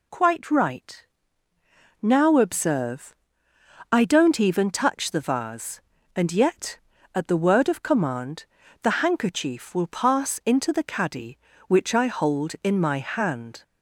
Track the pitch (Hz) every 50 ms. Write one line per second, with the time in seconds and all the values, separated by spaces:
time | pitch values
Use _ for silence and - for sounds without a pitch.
0 | _ _ - - 359 339 339 - - - 302 285 202 139 127 - _ - - -
1 | _ _ _ _ _ _ _ _ _ _ _ _ _ _ _ _ _ _ _ _
2 | - 208 254 277 302 320 311 277 220 180 - - - 170 151 135 123 120 120 135
3 | - - _ _ _ _ _ _ _ _ _ _ _ _ _ - - _ 226 240
4 | 233 - 294 311 330 339 302 - 214 190 175 202 196 202 - - 254 285 - -
5 | - - - 160 135 - 135 123 113 110 113 113 - - - - _ _ _ _
6 | _ _ _ 185 175 160 170 190 254 285 - _ - - - _ _ _ _ _
7 | _ _ - 190 170 - 180 165 165 180 190 233 269 - 339 - - - 311 233
8 | 170 135 127 123 123 131 156 - - _ _ _ _ - _ _ - 233 - -
9 | - 349 359 - - 185 - - - 143 123 120 - - - 180 175 - - -
10 | - 254 269 269 269 - - - _ 220 247 269 - - 311 330 311 - - -
11 | 190 156 - 123 113 117 127 _ _ _ _ _ _ _ 185 185 - - - 233
12 | 254 247 - - 156 151 147 139 147 160 - - - 196 202 190 170 151 139 135
13 | 131 - - 233 220 180 135 117 117 117 110 - _ _ _ _